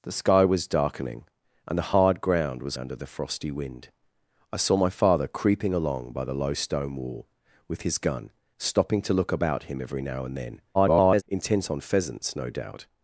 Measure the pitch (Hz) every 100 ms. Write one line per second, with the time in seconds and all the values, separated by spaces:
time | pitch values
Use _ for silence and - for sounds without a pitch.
0 | - - - 95 95 92 - 80 73 -
1 | 64 58 - _ _ _ - 87 82 101
2 | 95 92 95 87 73 64 67 65 64 64
3 | 67 - 69 - 78 69 69 62 - _
4 | _ _ _ _ _ 104 - 98 90 -
5 | 101 85 71 - 104 101 101 90 78 65
6 | 62 64 64 67 69 71 - 73 69 67
7 | 64 58 - _ _ _ _ 80 90 -
8 | 82 64 53 _ _ _ - - 92 104
9 | - 92 90 82 82 65 - 67 62 67
10 | 67 65 65 67 60 55 _ 95 98 87
11 | 95 101 - 95 - 104 90 73 - 98
12 | 80 57 - 69 62 62 52 - - _